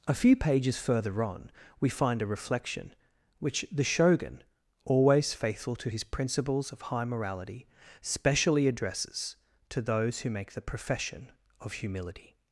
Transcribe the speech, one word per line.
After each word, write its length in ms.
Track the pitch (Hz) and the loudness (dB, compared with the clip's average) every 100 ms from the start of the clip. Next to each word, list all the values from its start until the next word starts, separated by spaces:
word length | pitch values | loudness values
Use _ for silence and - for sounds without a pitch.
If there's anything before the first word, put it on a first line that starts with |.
| - | 0
A 60 | |
few 220 | 139 247 | 4 6
pages 420 | 262 156 135 127 120 | 6 6 2 2 -2
further 460 | - 117 104 98 | 0 2 0 -2
on 280 | 110 92 - - - _ | -2 -4 -14 -20 -20 _
we 100 | 135 | -2
find 320 | - 131 117 | 2 0 2
a 40 | |
reflection 720 | 104 104 - 123 - - - - _ _ _ _ | -2 -4 -2 -4 -4 -10 -10 -20 _ _ _ _
which 260 | 151 - - | -4 -4 -4
the 120 | 147 | -2
Shogun, 600 | 135 - 170 170 - 127 - _ _ _ | 0 4 6 6 0 -12 -20 _ _ _
always 500 | - 131 135 143 147 | 0 4 6 6 2
faithful 420 | - 110 107 - 117 | -2 -4 -4 -6 -6
to 120 | 123 | -4
his 160 | 117 | -6
principles 680 | - - 131 - 135 139 139 | -6 -4 -2 -2 0 -2 -2
of 100 | - | -10
high 220 | - 120 | -6 -4
morality, 640 | 120 120 101 95 92 104 - _ - - | -2 -4 -4 -6 -8 -12 -16 _ -20 -14
specially 680 | - - 135 143 175 147 135 | -8 0 0 2 4 4 4
addresses 680 | 120 98 - - - - - _ _ _ | 2 -4 -6 -8 -8 -10 -14 _ _ _
to 120 | 131 | -4
those 380 | 113 110 113 - | 0 0 0 -2
who 100 | 127 | -6
make 240 | 104 98 | -6 -8
the 80 | - | -10
profession 720 | - 117 - 135 - - 127 _ _ _ | -8 -10 -6 -4 -6 -10 -18 _ _ _
of 140 | 107 | -12
humility. 640 | - 104 92 87 - - _ _ | -8 -6 -6 -8 -12 -20 _ _